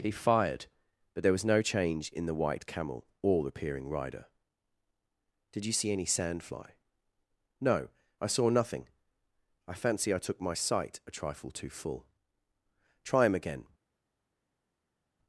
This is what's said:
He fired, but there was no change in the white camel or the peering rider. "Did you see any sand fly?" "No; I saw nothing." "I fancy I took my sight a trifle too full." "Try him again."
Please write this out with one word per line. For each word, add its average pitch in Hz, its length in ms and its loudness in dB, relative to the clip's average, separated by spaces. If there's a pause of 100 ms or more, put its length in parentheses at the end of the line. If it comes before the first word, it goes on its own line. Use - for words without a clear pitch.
He 107 80 0
fired, 101 560 2 (480)
but - 80 -6
there 92 100 6
was 92 140 0
no 110 160 6
change 85 480 0
in 85 160 -6
the 80 140 -2
white 73 260 -2
camel 67 400 -8 (160)
or 92 220 2
the 67 80 -4
peering 69 360 -6
rider. 67 380 -6 (1300)
"Did 104 120 -4
you 110 80 -2
see 110 200 0
any 95 160 0
sand 85 340 0
fly?" - 320 -12 (840)
"No; 104 300 2 (300)
I - 60 -2
saw 117 240 4
nothing." 117 400 2 (760)
"I 87 80 -8
fancy 110 360 0
I 92 140 0
took - 160 -4
my 87 140 -2
sight - 520 -2
a - 60 -16
trifle 73 400 -8
too - 160 -10
full." - 400 -8 (960)
"Try 127 220 6
him 101 100 6
again." 73 340 -6 (1600)